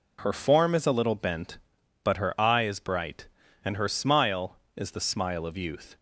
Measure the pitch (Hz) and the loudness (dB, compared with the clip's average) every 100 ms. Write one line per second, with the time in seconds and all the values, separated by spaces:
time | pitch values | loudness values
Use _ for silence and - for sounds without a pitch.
0 | _ - 104 - - 147 170 165 147 120 | _ -6 -4 -2 4 6 6 2 2 2
1 | 117 107 92 82 110 - _ _ _ _ | 0 0 -2 -4 -8 -14 _ _ _ _
2 | - 92 95 - 110 117 110 101 - 90 | 0 0 0 2 4 4 0 -4 -2 -2
3 | 82 - - _ _ _ 98 101 101 - | -4 -10 -20 _ _ _ -6 -2 -2 -2
4 | 135 147 117 92 92 - _ - 95 - | 2 2 2 0 -6 -12 _ -10 -10 -6
5 | - 107 92 87 82 90 85 78 - - | -6 -2 -2 -2 -6 -6 -8 -8 -16 -20